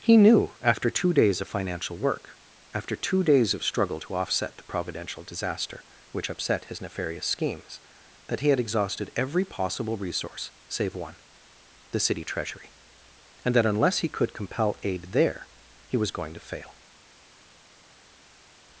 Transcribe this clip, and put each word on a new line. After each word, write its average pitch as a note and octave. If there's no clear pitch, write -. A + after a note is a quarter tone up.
He A3+
knew G3+
after A#2
two F3+
days G#2+
of F#2+
financial F2+
work, A#2+
after G#2+
two -
days C#3
of F#2
struggle F#2
to F#2+
offset -
the -
providential E2+
disaster -
which F#2+
upset -
his -
nefarious F2
schemes, -
that A#2
he D3
had C3
exhausted G#2
every D3
possible A2
resource -
save G2
one, E2+
the A2+
city E2+
treasury, -
and B2
that A2+
unless A2
he -
could -
compel G#2+
aid F2+
there C3
he -
was G#2+
going D#2+
to E2
fail. -